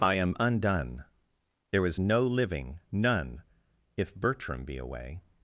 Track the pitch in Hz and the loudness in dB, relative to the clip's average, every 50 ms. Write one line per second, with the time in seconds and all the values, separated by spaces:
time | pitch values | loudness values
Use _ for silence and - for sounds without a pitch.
0 | 95 92 95 95 92 90 92 - 117 120 120 110 107 101 98 87 69 62 62 64 | 4 4 4 4 2 2 2 2 2 2 2 2 2 2 2 0 -2 -4 -8 -12
1 | 71 _ _ _ _ _ _ _ _ _ _ _ _ _ - 98 92 90 82 95 | -14 _ _ _ _ _ _ _ _ _ _ _ _ _ 0 2 2 2 2 2
2 | 95 101 110 120 127 127 123 127 123 95 87 71 65 64 71 82 _ _ - 101 | 2 4 4 4 4 2 2 2 0 0 -2 -6 -6 -8 -12 -14 _ _ -2 0
3 | 107 123 120 95 69 65 58 - - _ _ _ _ _ _ _ _ _ _ - | 2 2 2 2 0 -4 -8 -12 -16 _ _ _ _ _ _ _ _ _ _ -4
4 | 95 - - 90 101 120 135 - - - 65 64 65 - 69 65 64 62 64 60 | -4 -4 -4 -2 -2 -2 -2 -2 -6 -8 -8 -8 -6 -8 -8 -8 -8 -8 -10 -10
5 | 60 64 76 90 _ _ _ _ | -10 -10 -12 -14 _ _ _ _